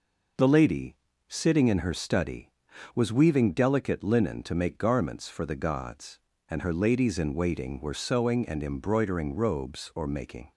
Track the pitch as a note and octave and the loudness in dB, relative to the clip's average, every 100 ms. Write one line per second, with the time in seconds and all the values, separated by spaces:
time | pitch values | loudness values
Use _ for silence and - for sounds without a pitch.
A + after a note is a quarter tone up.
0 | _ _ _ - C3 D3+ D3 C#2+ C2 - | _ _ _ 2 6 8 6 2 -6 -14
1 | _ _ _ - E3 D#3 B2 F#2 F2 D2+ | _ _ _ -2 2 4 4 4 0 -4
2 | - G2+ D2 B1 - _ _ - - - | -2 -2 -2 -8 -14 _ _ -20 -8 -2
3 | G#2 A2+ E3 C#3 A2+ E2 C3 C#3 - F2+ | 0 4 4 6 2 4 2 2 -2 -4
4 | F#2 A#2 E2+ A#1 - E2+ F2 - G#2 B2+ | 0 2 2 -4 -4 -2 -2 0 0 0
5 | D#2 A#1 - - D2+ D2 D#2+ C#2 B1+ A#1 | -2 -6 -14 -8 -6 -4 -4 -4 -8 -14
6 | - - _ _ _ D#2 F2+ E2 G#2+ B2 | -20 -20 _ _ _ -6 -4 0 0 2
7 | B2+ F2+ D2+ C#2+ F2 D#2 C2 C#2 D2 C#2 | 0 0 -2 0 -2 -2 -6 -6 -8 -8
8 | - B2 A#2+ A#2+ A2+ D2+ D2 C#2 F#2 A2 | -4 -2 0 -2 -2 -4 -4 -6 -2 0
9 | G#2 F2 D2+ C#2 A2 D2 C2 C#2+ - - | 0 -2 -2 -2 -2 -2 -6 -12 -12 -6
10 | D2 C#2+ A#1+ A#1+ B1 | -4 -6 -8 -14 -16